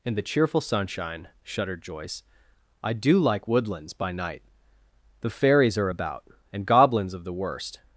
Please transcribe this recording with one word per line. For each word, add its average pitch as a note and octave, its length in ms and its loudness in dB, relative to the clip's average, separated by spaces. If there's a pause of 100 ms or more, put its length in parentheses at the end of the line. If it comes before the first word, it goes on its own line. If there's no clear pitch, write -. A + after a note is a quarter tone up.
"In A#2+ 120 -2
the G#2 60 0
cheerful D3+ 400 0
sunshine," F#2+ 640 -4 (160)
shuddered F#2 380 -6
Joyce. E2 420 -12 (600)
"I A2 100 -2
do C3 260 4
like A2 300 0
woodlands G#2 460 -2
by F#2 180 -4
night. F2+ 320 -8 (800)
The A#2+ 80 -4
fairies C3+ 480 4
are G2+ 120 0
about E2+ 380 -6 (280)
and G2+ 120 -6
goblins A#2+ 480 6
of F2+ 100 -10
the F2+ 100 -6
worst. F2+ 460 -8 (160)